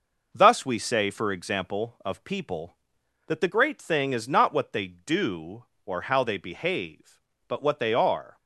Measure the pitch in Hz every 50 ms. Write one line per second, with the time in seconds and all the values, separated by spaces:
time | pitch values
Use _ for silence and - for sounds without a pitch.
0 | _ _ _ _ _ _ _ 117 277 220 240 - - 135 120 101 - - 123 110
1 | 104 101 - - 113 104 98 87 - - 104 98 90 _ 101 101 113 117 _ _
2 | - 98 95 - _ - 196 196 - - 92 80 80 85 _ _ _ _ _ _
3 | _ _ _ _ _ _ 160 - 196 180 - 220 262 311 277 - - - 170 147
4 | 139 135 131 117 110 127 156 208 247 - - 147 120 _ - 113 98 90 90 87
5 | _ - 156 202 190 120 90 82 80 82 98 117 - _ _ _ _ - 92 87
6 | - - 131 135 131 113 101 90 - 92 85 - - 175 185 135 92 82 78 _
7 | _ - _ _ _ _ _ _ _ _ 123 120 135 147 143 _ 120 110 113 131
8 | 180 160 95 76 62 - - _ _